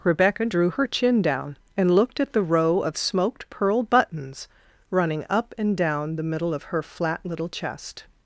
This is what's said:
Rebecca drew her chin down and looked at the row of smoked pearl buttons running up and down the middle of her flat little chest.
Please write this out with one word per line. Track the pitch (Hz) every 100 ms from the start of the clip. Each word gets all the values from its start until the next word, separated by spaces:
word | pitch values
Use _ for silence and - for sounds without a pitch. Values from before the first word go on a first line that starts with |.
Rebecca | 180 160 190 - 226
drew | 175 175
her | - 269
chin | - 247 240
down | 160 135 143 143 _ -
and | 180
looked | 175 247 -
at | 277
the | 226
row | 170 165 160 175
of | 156 -
smoked | - 185 185 - -
pearl | - 196 220
buttons | 233 247 - 160 135 135 - _ _ _ _
running | 185 170 156 -
up | 208 233 -
and | 208 190
down | 165 147 151
the | 160
middle | 160 160 170
of | 147
her | - 165
flat | - - 165 165
little | 180 165 170
chest. | - 151 131 - - - _